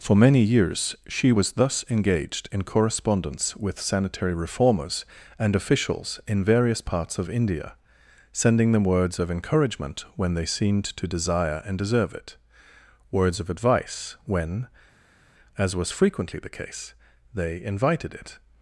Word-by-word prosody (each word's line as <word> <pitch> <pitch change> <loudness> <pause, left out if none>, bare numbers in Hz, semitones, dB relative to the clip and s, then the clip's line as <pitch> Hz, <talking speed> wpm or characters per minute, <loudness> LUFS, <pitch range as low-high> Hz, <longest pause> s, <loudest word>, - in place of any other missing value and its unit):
For 105 - +3
many 125 +5 +8
years 110 -4 +3
she 130 -3 +4
was 100 -4 +3
thus 130 +3 +2
engaged 100 -9 0
in 95 -3 -5
correspondence 110 -3 0
with - - -5
sanitary 95 -2 -1
reformers 85 - +1 0.3
and 105 -2 +2
officials - - -1
in 100 -3 -1
various 115 0 +3
parts 85 -3 -4
of 95 -4 -4
India, 115 -10 -2 0.5
sending 115 -1 +4
them 105 -2 +4
words 90 -1 +1
of 90 0 -2
encouragement 85 - -1
when 90 -2 -1
they 85 -1 -2
seemed 100 +4 0
to 95 - -5
desire 85 -3 -1
and 95 -2 -5
deserve 105 -1 +1
it, - - -14 0.7
words 95 -2 +1
of - - -8
advice - - 0
when, 95 +7 -3 0.9
as 95 -1 -1
was 90 - -2
frequently 195 0 0
the - - -14
case, - - -10 0.4
they 85 0 -5
invited 135 +11 -1
it. - - -16
100 Hz, 140 wpm, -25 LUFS, 90-115 Hz, 0.9 s, many